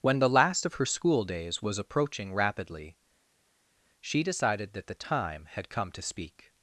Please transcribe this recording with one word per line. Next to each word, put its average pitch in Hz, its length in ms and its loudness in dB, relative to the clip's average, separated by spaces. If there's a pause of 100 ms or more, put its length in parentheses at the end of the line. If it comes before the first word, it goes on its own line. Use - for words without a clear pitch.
When 131 160 4
the 131 120 6
last 135 360 6
of 175 100 -2
her 135 100 2
school 139 400 2
days 85 360 -6
was 104 160 -2
approaching 101 560 -4
rapidly, 90 640 -2 (1040)
she 151 240 0
decided 107 480 0
that 98 160 -10
the 98 60 -6
time 80 580 -4
had - 160 -8
come 95 240 -4
to 92 100 -12
speak. - 480 -10 (120)